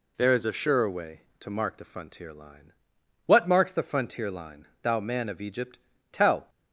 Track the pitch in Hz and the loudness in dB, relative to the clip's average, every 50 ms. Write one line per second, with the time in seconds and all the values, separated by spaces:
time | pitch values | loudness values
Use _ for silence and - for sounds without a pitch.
0 | _ _ _ - 123 127 127 120 107 110 98 - - 151 143 127 113 101 90 90 | _ _ _ 0 2 4 4 2 0 -4 -4 -2 0 0 2 2 2 0 -2 -6
1 | 82 80 80 - _ _ _ _ - - 101 107 110 98 - - 104 _ - 92 | -10 -10 -14 -18 _ _ _ _ -12 -8 -4 -4 -4 -4 -6 -10 -20 _ -14 -14
2 | 82 - - - 90 80 78 76 76 73 71 73 76 78 _ _ _ _ _ _ | -14 -14 -14 -14 -14 -14 -14 -16 -20 -20 -20 -20 -20 -20 _ _ _ _ _ _
3 | _ _ _ _ _ - 190 233 180 180 180 185 180 - - 170 139 - - 139 | _ _ _ _ _ 6 6 6 6 4 4 4 4 2 -2 -4 -4 -2 -2 -4
4 | 123 101 - - 113 101 92 90 82 78 76 73 73 _ _ _ - 120 117 110 | -2 -4 -6 -6 -6 -6 -6 -8 -12 -14 -16 -18 -20 _ _ _ -2 0 0 0
5 | 101 113 123 123 117 107 95 82 101 107 98 120 123 123 - _ _ _ _ _ | -2 -4 -4 -4 -4 -6 -8 -8 -8 -8 -6 -8 -8 -8 -10 _ _ _ _ _
6 | _ _ - - 208 185 113 76 - _ _ _ _ _ | _ _ 0 2 4 4 4 2 -4 _ _ _ _ _